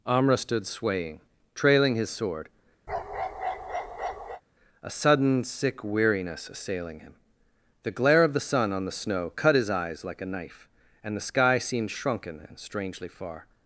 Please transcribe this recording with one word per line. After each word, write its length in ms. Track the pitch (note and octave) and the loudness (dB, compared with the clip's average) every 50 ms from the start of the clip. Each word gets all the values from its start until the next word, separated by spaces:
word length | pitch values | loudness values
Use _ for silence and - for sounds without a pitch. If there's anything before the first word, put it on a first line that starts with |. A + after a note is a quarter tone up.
| _ | _
Amra 320 | B2 B2+ B2+ C3+ C3+ C3 | 2 4 4 6 6 4
stood 300 | A2+ - - A#2+ A2+ F#2+ | 4 2 -2 -2 -2 -2
swaying, 540 | - - - A#2 A2 F#2+ F#2 E2+ D#2+ D#2 - _ _ _ _ _ _ _ | -4 -10 -2 0 0 0 0 -2 -4 -8 -12 _ _ _ _ _ _ _
trailing 400 | - - C#3+ C#3+ C#3 C#3 C3+ A#2+ | 2 4 6 6 6 6 4 2
his 140 | A2+ A2 - | 0 -2 -2
sword, 400 | - - A#2 F#2+ E2 D#2 D2+ - _ _ _ _ _ _ _ - - - - - - - - - - - - - - - - - - - - - - - - - - - - - - - _ _ _ _ _ _ _ _ - | -2 -4 -2 -2 -2 -4 -8 -12 _ _ _ _ _ _ _ -8 -8 -8 -8 -8 -6 -6 -6 -6 -6 -6 -6 -6 -6 -6 -10 -8 -8 -8 -8 -8 -10 -8 -8 -8 -8 -8 -12 -14 -14 -16 _ _ _ _ _ _ _ _ -12
a 60 | - | -12
sudden 540 | - - - D3+ D3 C#3 C3+ C3+ C3 B2+ A#2 | -10 0 4 4 4 6 4 4 4 2 0
sick 400 | - - - - C3 - - - | -4 -6 -4 -4 -4 -4 -4 -6
weariness 640 | G#2 G#2 G#2+ A2 A2 G#2 F#2+ F2+ F2 D#2+ D#2 - | -2 2 4 4 4 4 2 -2 -6 -8 -10 -12
assailing 520 | - - - - - G2 F2+ F2 E2+ D#2 D#2 | -14 -14 -12 -6 -6 -4 -4 -4 -8 -10 -12
him. 160 | D#2 D2 D2+ _ _ _ _ _ _ _ _ _ _ _ _ _ | -18 -20 -20 _ _ _ _ _ _ _ _ _ _ _ _ _
The 100 | _ A#2 | _ -8
glare 320 | F#2+ - A#2+ C#3 D3+ E3 E3 | -2 2 4 6 8 8 6
of 100 | D#3 C3+ | 6 4
the 60 | A2+ | -2
sun 320 | - - - C3 A2+ G2+ | 0 2 2 2 2 2
on 140 | G2 F#2+ F#2+ | 0 -2 -2
the 60 | F#2 | -4
snow 380 | - - - G#2+ G2+ F2+ F2 E2 | -6 -6 -2 -2 -2 -2 -2 -4
cut 260 | - - - D#3 D3 | -6 4 4 6 6
his 140 | C3+ A2+ G2+ | 6 2 2
eyes 340 | G2+ F2+ E2+ E2+ D#2+ - - | -2 -2 -2 -4 -8 -8 -8
like 180 | F#2 E2 - | -10 -8 -8
a 40 | F#2+ | -8
knife 420 | F#2 F#2+ F#2 E2 - - - - _ _ _ _ _ _ _ - | -6 -6 -8 -8 -12 -14 -20 -20 _ _ _ _ _ _ _ -8
and 120 | G#2+ G#2 | -6 -6
the 60 | G2+ | -4
sky 360 | - - - C3+ B2+ B2+ B2+ | -6 -2 2 4 4 6 4
seemed 320 | B2 - - B2+ A#2+ A2 G#2 | 2 0 -2 -2 -2 -2 -2
shrunken 520 | - - - C#3 A#2+ G2 - F2 D#2+ D#2 E2+ | -6 -4 -2 -2 -2 -2 -6 -10 -12 -12 -14
and 120 | - - - | -18 -18 -18
strangely 480 | - - - G#2 G2 F#2+ F2+ - F#2 | -16 -8 -6 -6 -6 -6 -8 -8 -12
far. 400 | F2 - - F#2+ E2+ D#2+ D#2+ - _ _ _ _ | -12 -10 -10 -10 -10 -10 -12 -16 _ _ _ _